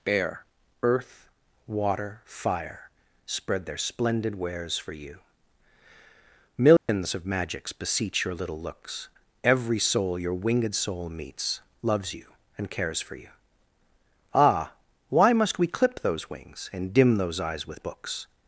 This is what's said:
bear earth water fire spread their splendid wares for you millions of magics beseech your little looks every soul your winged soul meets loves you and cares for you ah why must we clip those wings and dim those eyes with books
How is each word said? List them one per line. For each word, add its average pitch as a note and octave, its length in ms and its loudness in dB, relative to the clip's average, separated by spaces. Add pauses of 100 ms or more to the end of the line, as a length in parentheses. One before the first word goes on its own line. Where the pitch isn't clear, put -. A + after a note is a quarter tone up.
bear F#2+ 380 0 (400)
earth B2 480 -2 (380)
water G#2 580 -4
fire - 640 -6 (360)
spread F#2+ 400 -4
their D2 120 -8
splendid A2+ 580 -2
wares F2 420 -6
for - 160 -10
you D2 240 -14 (1400)
millions A#2+ 560 6
of E2+ 120 -8
magics F#2 460 -4
beseech - 540 -2
your F#2 80 -2
little E2 260 -6
looks - 500 -12 (340)
every A#2+ 360 4
soul F#2 400 0
your F2+ 160 -2
winged A2+ 400 0
soul F2 340 -4
meets D#2 520 -8 (200)
loves G#2 320 0
you - 120 -14 (340)
and G2+ 100 -4
cares E2 320 -4
for - 140 -12
you B1+ 140 -16 (1040)
ah A2+ 380 6 (360)
why F#3+ 240 6
must A3 260 2
we F3 80 4
clip B3+ 340 0
those E2 280 -2
wings C#2 440 -12
and F#2 200 -4
dim B2 220 8
those F2+ 240 0
eyes D#2+ 280 -4
with - 180 -12
books - 440 -10 (220)